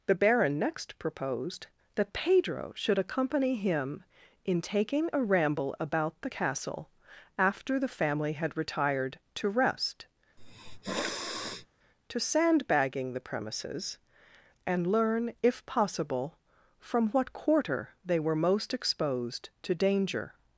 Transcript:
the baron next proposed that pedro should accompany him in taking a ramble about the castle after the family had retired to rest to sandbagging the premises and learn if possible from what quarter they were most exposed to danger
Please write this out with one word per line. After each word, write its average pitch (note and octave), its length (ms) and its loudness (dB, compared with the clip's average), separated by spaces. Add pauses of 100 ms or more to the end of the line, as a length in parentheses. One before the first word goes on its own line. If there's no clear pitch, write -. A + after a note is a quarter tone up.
the G3 80 4
baron G3+ 420 4
next B3 400 -4
proposed C3+ 680 -4 (260)
that G3+ 200 -2
pedro E4+ 640 2
should G3+ 220 2
accompany C4 580 0
him D#3 480 -2 (400)
in F3+ 160 2
taking B3 540 0
a C#4 100 2
ramble D3+ 560 2
about D#3+ 420 -2
the C4 100 -6
castle - 600 -4 (480)
after G3 420 0
the B3+ 120 -2
family D3+ 420 0
had D3+ 240 -2
retired C#3+ 600 -2 (160)
to - 140 -2
rest - 580 0 (2000)
to A#3+ 120 -4
sandbagging D3 920 2
the B2+ 60 -4
premises - 800 -8 (640)
and F3+ 260 0
learn A3+ 420 2 (100)
if B3 240 4
possible D3+ 680 -2 (440)
from A3+ 300 0
what B3+ 260 0
quarter F3 560 0 (160)
they F3 140 2
were D#3+ 160 0
most F3+ 380 2
exposed B2+ 760 -2 (140)
to F3+ 120 0
danger F#3+ 600 0 (220)